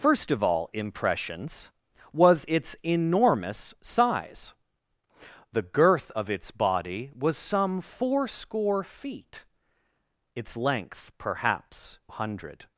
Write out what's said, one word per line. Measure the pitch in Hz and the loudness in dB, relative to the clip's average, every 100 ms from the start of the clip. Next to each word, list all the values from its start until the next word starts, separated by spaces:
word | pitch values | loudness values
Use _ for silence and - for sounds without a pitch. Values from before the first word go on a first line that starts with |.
First | 294 294 - | 4 2 2
of | 127 | 2
all | 98 82 82 | 2 2 -2
impressions | 107 104 - 98 85 - 85 135 - - _ _ _ - | -6 -6 0 0 0 -4 -8 -8 -8 -10 _ _ _ -10
was | 151 175 165 - | 6 6 6 2
its | 160 - - | -2 -2 -6
enormous | 165 170 165 180 240 123 90 107 - - | 0 0 2 4 4 4 -2 -8 -10 -10
size; | - - 240 127 82 - - _ _ _ _ _ _ _ - - _ | -2 2 2 2 -6 -14 -14 _ _ _ _ _ _ _ -20 -20 _
the | 113 | -4
girth | 90 143 175 165 - | -2 4 6 4 -2
of | 110 101 | -6 -4
its | 98 - | -4 -6
body | - 101 92 87 95 135 | 0 2 2 -2 -8 -8
was | 127 151 156 | -2 -2 -2
some | - 202 190 185 | -2 0 2 -2
fourscore | - - 254 277 262 - - 220 208 202 | -6 -4 0 0 -2 -6 -8 -2 0 0
feet, | 190 - 277 180 _ - _ _ _ _ _ _ _ _ _ | -4 -12 -12 -12 _ -20 _ _ _ _ _ _ _ _ _
its | - 110 117 | -10 -8 -2
length | 127 127 90 - - _ | 0 0 -4 -16 -20 _
perhaps | 107 90 120 98 _ - - - - | -6 0 0 0 _ -14 -14 -16 -18
hundred. | - 110 104 78 71 - | -6 -6 -6 -10 -16 -20